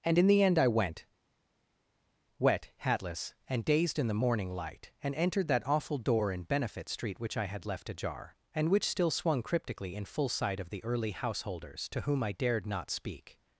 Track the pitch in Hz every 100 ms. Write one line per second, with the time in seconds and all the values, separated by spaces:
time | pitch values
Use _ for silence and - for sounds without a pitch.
0 | 170 170 190 202 196 165 131 113 92 80
1 | - _ _ _ _ _ _ _ _ _
2 | _ _ _ _ 131 98 - _ 135 117
3 | 92 82 - _ - 127 110 151 170 -
4 | 120 104 123 117 92 92 80 - - _
5 | 143 139 180 202 156 127 135 151 - 143
6 | 117 113 101 92 87 143 123 - - -
7 | 113 90 117 123 98 101 104 95 - 90
8 | 90 69 - _ _ 160 156 202 - -
9 | 170 - - 139 - 170 - - 95 95
10 | 101 - 135 - 110 98 87 101 117 120
11 | 110 92 120 107 - 87 78 - - 131
12 | 139 143 107 98 127 113 92 101 - -
13 | 107 76 - - _